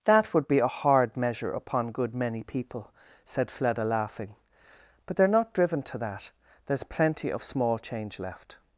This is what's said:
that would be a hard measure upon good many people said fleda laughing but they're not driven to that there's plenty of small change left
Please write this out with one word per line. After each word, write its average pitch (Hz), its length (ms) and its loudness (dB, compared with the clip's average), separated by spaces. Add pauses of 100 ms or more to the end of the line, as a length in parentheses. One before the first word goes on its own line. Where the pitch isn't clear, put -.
that 214 280 4
would 156 140 2
be 139 120 4
a 120 80 4
hard 131 500 2
measure 120 360 -2
upon 120 400 -4
good 117 220 -4
many 117 280 -4
people - 520 -8 (320)
said 135 260 -2
fleda 117 340 -2
laughing 107 520 -4 (720)
but 180 100 -6
they're 190 100 6
not 226 260 2
driven 170 300 2
to - 160 -8
that 104 320 -8 (360)
there's 139 180 -2
plenty 156 460 0
of 92 120 -4
small 117 360 0
change 107 400 -8
left - 400 -12 (180)